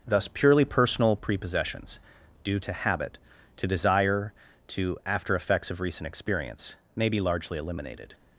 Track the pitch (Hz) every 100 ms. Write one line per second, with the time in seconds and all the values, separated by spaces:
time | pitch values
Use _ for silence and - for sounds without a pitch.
0 | - 104 - - 143 143 139 - 123 -
1 | 113 104 - 98 90 87 73 - - -
2 | - - - _ 101 101 98 90 110 85
3 | 73 - - - - - 95 92 101 95
4 | 98 101 107 _ - _ - - 92 87
5 | 92 101 - 92 - 92 - 90 92 -
6 | 76 - - 92 64 55 - - _ -
7 | 113 104 90 87 - 80 80 85 69 55
8 | 50 - _